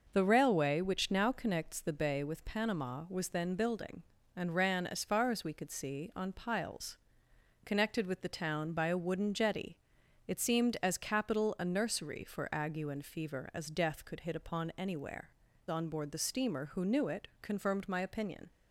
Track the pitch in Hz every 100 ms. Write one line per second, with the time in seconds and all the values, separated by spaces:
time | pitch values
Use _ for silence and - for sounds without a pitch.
0 | - 196 190 233 277 180 143 147 190 180
1 | - 196 214 269 233 170 156 - - 147
2 | 151 143 143 165 - 214 226 175 127 127
3 | 170 185 175 175 175 185 233 226 - -
4 | - _ _ - 175 165 190 185 180 -
5 | - 208 247 220 160 151 151 - 135 139
6 | 185 - 185 - - 220 101 - - -
7 | _ _ _ - _ _ - 208 214 -
8 | 185 185 175 - 160 151 156 165 165 180
9 | 175 185 208 196 220 - - - _ _
10 | _ _ - 185 - 240 240 - 185 -
11 | - 214 - 214 214 - 175 180 226 -
12 | 147 - - - - 151 151 156 151 143
13 | - - 156 139 - - 156 156 165 -
14 | - 160 170 160 - 165 165 - 190 160
15 | 139 - - _ _ _ - 160 165 156
16 | 147 156 - 254 254 143 147 - 185 269
17 | 202 165 - _ - 202 196 196 190 185
18 | 190 - 208 76 - _ _